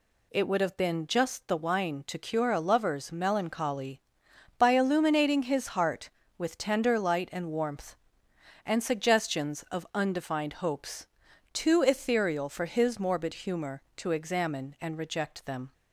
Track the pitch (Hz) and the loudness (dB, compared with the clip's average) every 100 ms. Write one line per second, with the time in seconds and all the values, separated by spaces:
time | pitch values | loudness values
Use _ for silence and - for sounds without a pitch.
0 | _ _ _ - 196 196 190 - 185 165 | _ _ _ -2 0 2 0 0 0 0
1 | 156 247 254 - - 165 165 185 180 139 | 0 0 0 -2 -4 -2 2 0 0 -4
2 | - 165 - 226 247 190 165 233 208 143 | -8 -10 -4 0 2 0 4 2 2 -4
3 | - 165 185 208 170 - 151 139 135 135 | -6 -4 0 0 -4 -4 -4 -4 -8 -12
4 | _ _ _ - - _ 240 254 262 302 | _ _ _ -20 -20 _ 4 6 4 4
5 | 311 302 294 285 247 269 - 196 165 127 | 4 4 4 2 0 -2 -2 0 0 0
6 | - _ _ _ 170 - 208 214 233 226 | -12 _ _ _ -6 -4 -2 2 2 2
7 | 185 175 185 180 170 156 151 147 - - | 2 0 -2 -6 -4 -2 -4 -6 -14 -20
8 | _ _ _ _ - - - 220 - 226 | _ _ _ _ -20 -18 -2 -2 0 0
9 | 233 220 - 160 147 147 - 185 - 202 | 4 4 4 -4 -4 -6 -6 -8 -4 -2
10 | 196 180 - 156 151 - 175 147 - - | 0 -2 -2 -4 -4 -4 -4 -4 -8 -14
11 | - _ _ - _ - 320 339 262 269 | -16 _ _ -20 _ -2 4 6 6 2
12 | - 233 196 147 143 - 170 240 240 220 | 0 2 2 0 -4 -4 -2 2 0 0
13 | 185 180 165 - - 175 147 135 _ - | -2 0 -2 -6 -6 -4 -4 -8 _ -8
14 | 185 160 160 180 165 139 135 - 165 156 | -2 -2 -2 -2 -2 -4 -8 -8 -8 -6
15 | 160 165 151 - - 131 131 _ _ | -4 -4 -4 -8 -8 -8 -8 _ _